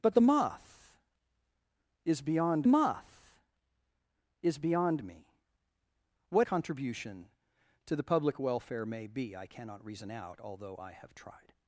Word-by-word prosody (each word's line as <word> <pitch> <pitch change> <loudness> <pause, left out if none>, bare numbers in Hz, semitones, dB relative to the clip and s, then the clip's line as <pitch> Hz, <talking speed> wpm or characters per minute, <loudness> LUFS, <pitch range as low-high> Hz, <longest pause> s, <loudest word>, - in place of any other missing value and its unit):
But 225 -1 +4
the 240 - +8
moth 285 +5 +2 1.1
is 160 -4 +1
beyond 160 - +2
moth 295 +5 +2 1.0
is 165 -4 +1
beyond 165 -2 +1
me. 85 -4 -17 1.0
What 240 - +4
contribution 135 - -3 0.6
to - - -3
the 145 - -2
public 155 -5 +1
welfare 120 -3 -3
may 110 0 -8
be 110 -3 -8
I 95 0 -12
cannot 110 -2 -15
reason 105 -1 -12
out, 110 -6 -12
although 100 -1 -12
I 95 0 -14
have - - -21
tried." - - -21
130 Hz, 130 wpm, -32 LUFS, 105-165 Hz, 1.1 s, the